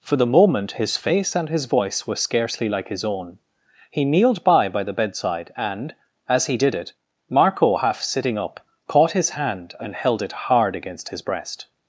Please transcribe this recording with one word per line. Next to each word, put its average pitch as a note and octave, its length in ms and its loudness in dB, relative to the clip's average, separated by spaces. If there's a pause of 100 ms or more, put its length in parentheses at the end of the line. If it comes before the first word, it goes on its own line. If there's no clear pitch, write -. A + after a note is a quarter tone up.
For - 140 0
the B2+ 100 4
moment, B2 480 4
his - 240 -4
face - 380 -2
and E3 120 -2
his D3+ 180 -2
voice G#2 420 -2
were G#2+ 80 -4
scarcely A#2 520 -2
like G2+ 200 -2
his G2+ 180 -6
own. F#2 320 -6 (540)
He C#3+ 140 0
kneeled F#3 380 2
by D3 240 6
by G2 160 -2
the G2 100 -4
bedside, F2+ 640 -4
and, A2 380 -6 (340)
as B2+ 200 0
he C3 100 -2
did C3 160 2
it, F2 200 -8 (360)
Marco C#3+ 480 4
half A#2 240 -2
sitting B2 360 -2
up F#2+ 220 -6 (280)
caught D#3+ 240 4
his F#3 200 0
hand G2+ 480 -6
and G#2+ 160 -8
held A#2 260 0
it - 280 -8
hard A2+ 260 4
against F2 340 -10
his - 120 -8
breast. - 460 -8 (240)